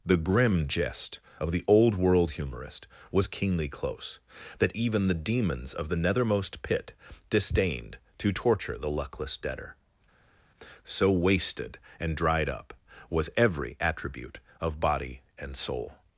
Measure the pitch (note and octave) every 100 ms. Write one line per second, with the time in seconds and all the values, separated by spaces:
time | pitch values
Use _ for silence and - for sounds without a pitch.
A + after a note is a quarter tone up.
0 | F2 F2+ D#2+ G#2 B2 F2+ C#2+ E2+ C#2 -
1 | - - - - D#2+ F2 - G#2+ A#2 G2
2 | F#2 F2+ E2 - C#2+ A#1+ C#2 - - -
3 | - F#2 G2+ - G2 F2 D2+ - C2+ -
4 | - - _ - - - G2+ G#2 A#2 G#2+
5 | F#2+ E2+ D#2+ B2 G2 B1+ C2 - D#2 E2
6 | F2 A2 A#2 G2+ F#2+ - - - - -
7 | - - _ G#2+ - - F#2 B1+ G#1+ -
8 | _ - G#2 F#2 A#2+ G#2+ - A#1 D2 D2
9 | C#2+ - D2 - C#2+ C2 - - _ _
10 | _ _ _ _ _ _ - - - -
11 | G2 F#2 F2+ F#2+ - - A1+ - - -
12 | E2 D2+ E2 D#2+ D2 C2 - - _ -
13 | - D#2+ D2+ - A#2 D2+ B1 - E2 D#2
14 | D2 B1 A#1+ - _ _ E2 D2+ E2 C#2+
15 | B1+ B1 _ - C#2+ C2+ - B1 G1+ -
16 | _